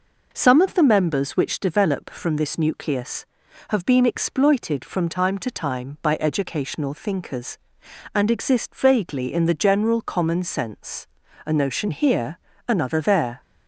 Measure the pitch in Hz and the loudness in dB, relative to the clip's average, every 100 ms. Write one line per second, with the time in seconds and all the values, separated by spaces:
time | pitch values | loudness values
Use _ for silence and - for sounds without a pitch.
0 | _ _ _ - 254 269 370 - 285 208 | _ _ _ 2 6 6 4 4 4 4
1 | 175 143 139 - - - 185 208 190 139 | 2 0 0 0 -2 -2 -2 2 2 0
2 | - - 170 151 151 - 151 - - 131 | -6 -6 -2 -2 -2 0 -2 -2 -4 -4
3 | 123 - - _ _ - - 202 185 254 | -6 -12 -14 _ _ -20 -4 -2 2 4
4 | 247 - - - 285 277 - 143 - 190 | 4 0 -6 2 2 2 0 -4 -4 -2
5 | 170 180 185 190 247 - 151 127 127 147 | -2 0 -2 -2 -6 -4 -4 -4 -6 -4
6 | 151 151 156 175 185 156 139 - 139 151 | -2 0 -2 -2 -4 -4 -6 -4 -6 -6
7 | - 190 170 123 120 - _ _ - - | -6 -6 -6 -8 -8 -16 _ _ -20 -20
8 | - 208 202 233 - 254 - - 262 262 | -6 -2 0 0 0 0 0 0 2 2
9 | 175 135 127 170 165 165 196 202 220 233 | 0 -4 -2 0 0 2 2 2 2 0
10 | - - 165 170 175 - 117 - - - | -2 -2 0 -2 -4 -6 -6 -8 -14 -16
11 | - _ _ - - 156 139 - 208 147 | -16 _ _ -14 -2 0 0 -2 -6 0
12 | 294 165 120 170 _ _ - 202 127 160 | 0 0 -2 -10 _ _ -2 -2 0 0
13 | 156 190 123 123 _ _ | 2 2 0 -6 _ _